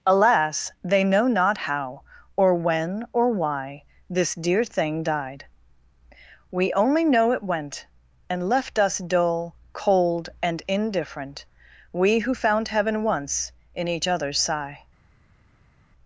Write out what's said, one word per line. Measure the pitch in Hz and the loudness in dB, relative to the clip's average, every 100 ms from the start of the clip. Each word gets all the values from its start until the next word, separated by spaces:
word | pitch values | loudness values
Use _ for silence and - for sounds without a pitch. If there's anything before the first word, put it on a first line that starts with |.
Alas, | 190 196 220 202 156 156 - - | 4 6 6 4 2 -4 -10 -10
they | 180 196 | 0 2
know | 190 196 254 | 4 2 2
not | 208 185 208 | 2 2 0
how, | 165 143 131 135 - - - | -4 -4 -6 -12 -20 -20 -8
or | - 190 | 2 4
when | 175 165 160 165 202 233 | 4 0 0 -2 -6 -4
or | 240 240 | 0 0
why | 214 151 143 135 143 - - _ | 0 -2 -4 -8 -14 -20 -20 _
This | 180 170 | -2 -2
dear | - 165 190 | -2 0 0
thing | 240 - 156 156 | 0 -2 -2 -2
died. | 160 151 135 139 - _ _ _ _ _ - - - - _ | -2 -4 -6 -12 -20 _ _ _ _ _ -20 -20 -20 -20 _
We | 180 185 | -2 0
only | - 240 302 | 2 2 2
know | 330 240 226 | 4 4 4
it | 254 | 0
went, | 196 165 147 - - _ _ _ _ | -2 -6 -6 -12 -18 _ _ _ _
And | 180 180 | -6 0
left | 262 - - | -2 0 0
us | 196 - | 0 0
dull, | 175 175 175 170 170 - - | -2 2 2 0 -6 -14 -18
cold, | - - 190 175 170 165 - | -4 2 4 4 0 -6 -6
and | 175 165 - | -4 -4 -4
indifferent; | 196 220 190 147 151 139 143 - _ - - - | -4 -2 -4 -6 -10 -12 -14 -20 _ -20 -20 -10
We | 180 190 226 | 0 2 2
who | 220 | 0
found | 262 226 214 220 | 0 0 0 0
heaven | 214 208 214 | 0 0 0
once | 220 160 139 - - - _ | -2 -2 -4 -6 -6 -12 _
in | - 175 | -8 -4
each | 165 180 | -2 -2
other's | 180 143 143 | -2 -2 -2
sigh. | - 151 143 143 _ _ _ _ _ _ _ _ _ _ _ _ | -2 -4 -6 -14 _ _ _ _ _ _ _ _ _ _ _ _